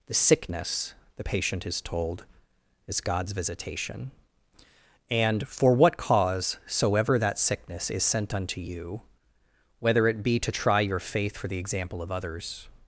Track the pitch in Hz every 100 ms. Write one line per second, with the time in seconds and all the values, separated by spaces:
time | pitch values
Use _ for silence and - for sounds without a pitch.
0 | - - - 156 - 87 85 - - -
1 | _ - - 98 - 92 92 - - 85
2 | 82 87 - - _ _ _ _ - 101
3 | - 90 92 98 87 85 - 80 - 107
4 | 131 - _ _ _ _ - _ _ _
5 | _ 117 113 110 - - 131 123 165 -
6 | - 113 92 92 - - - - 113 104
7 | 113 127 107 - - 104 - 90 - 104
8 | - 113 104 98 92 - 85 87 85 107
9 | - _ _ _ _ _ _ _ 113 113
10 | 110 110 113 117 - - 120 104 104 92
11 | - 110 101 - 98 92 98 98 90 87
12 | 85 92 85 82 - - - -